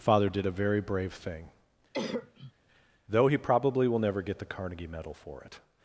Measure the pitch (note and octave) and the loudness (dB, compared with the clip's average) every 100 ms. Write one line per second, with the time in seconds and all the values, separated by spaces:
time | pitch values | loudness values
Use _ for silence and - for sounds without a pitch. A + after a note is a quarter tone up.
0 | - G#2+ G2+ G2 F#2+ F2+ G2+ G#2 F#2+ G2 | 6 6 6 2 -2 0 0 0 0 -4
1 | F#2 - G2 E2 E2 _ _ _ _ C#4 | -4 -8 -10 -10 -14 _ _ _ _ -8
2 | - A3+ - - C3+ _ _ _ _ _ | -6 -6 -10 -20 -20 _ _ _ _ _
3 | - A2 C3+ D3 - A#2+ C3+ B2+ B2+ A#2 | -2 2 4 2 2 2 4 2 2 2
4 | G#2+ G2 F2+ F#2+ - - F#2 F2 E2+ E2 | 2 0 -4 -8 -8 -8 -8 -8 -10 -10
5 | D#2+ D2+ - C2+ - - _ _ | -12 -14 -14 -16 -16 -20 _ _